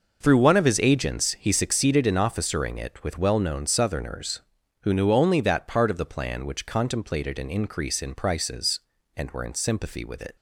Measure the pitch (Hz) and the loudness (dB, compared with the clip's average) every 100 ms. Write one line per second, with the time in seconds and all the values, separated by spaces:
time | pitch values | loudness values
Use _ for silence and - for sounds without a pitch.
0 | _ _ 143 131 127 123 131 107 123 139 | _ _ 6 8 8 6 4 4 4 4
1 | 76 58 - - 107 - 90 - 139 143 | 0 -2 -4 -2 -2 0 0 0 2 4
2 | 117 92 110 - - 80 64 58 60 - | 2 2 0 -2 -4 -4 -4 -6 -10 -8
3 | 78 80 95 107 90 69 73 - 117 78 | -10 -2 0 2 0 -2 -2 0 0 -2
4 | 62 - - - _ _ _ _ 104 95 | -6 -8 -8 -10 _ _ _ _ 0 2
5 | 98 113 175 175 101 82 - 117 117 85 | 4 4 4 2 2 -2 -2 0 0 0
6 | 82 - 64 60 69 - - 113 123 120 | -6 -6 -6 -6 -6 -8 -4 -2 0 -2
7 | - 80 69 67 65 98 104 - 71 - | -2 -4 -4 -6 -4 -4 -4 -4 -4 -4
8 | 67 69 101 85 - 62 - - _ _ | -6 -4 -2 -2 -4 -4 -4 -4 _ _
9 | _ - 69 65 60 60 - 110 - - | _ -10 -8 -6 -8 -4 -2 -2 -4 -8
10 | 57 60 - - | -10 -10 -12 -14